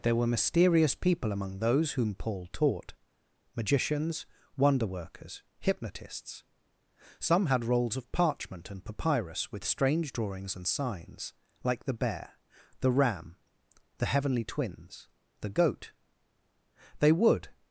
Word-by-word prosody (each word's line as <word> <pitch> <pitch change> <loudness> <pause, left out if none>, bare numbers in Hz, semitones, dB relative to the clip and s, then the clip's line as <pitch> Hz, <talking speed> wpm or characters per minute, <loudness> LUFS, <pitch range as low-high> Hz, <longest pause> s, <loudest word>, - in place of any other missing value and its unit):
There 115 0 +3
were 120 0 +2
mysterious 160 +5 +5
people 170 - +1
among 100 -1 -5
those 135 +8 +2
whom 115 -6 -1
Paul 95 -3 -6
taught, - - 0 0.6
magicians, 145 +7 0 0.3
wonder 135 -4 +4
workers, 90 -3 -10 0.2
hypnotists. - - -5 0.8
Some 175 +2 +3
had 130 -4 +2
rolls 120 0 +1
of 125 -1 -9
parchment 140 - -1
and 95 -1 -10
papyrus 110 - -2
with - - -9
strange 145 +2 +2
drawings 95 -4 -4
and 90 -1 -7
signs, 115 -11 -3 0.3
like 125 -1 -1
the 135 - -2
Bear, 115 - -4 0.4
the 130 - +3
Ram, 110 - +1 0.6
the - - 0
Heavenly 135 -3 +1
Twins, - - -7 0.3
the 105 - -4
Goat. 160 - +1 1.1
They 150 +1 +7
would 210 +9 +4
125 Hz, 125 wpm, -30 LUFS, 105-150 Hz, 1.1 s, They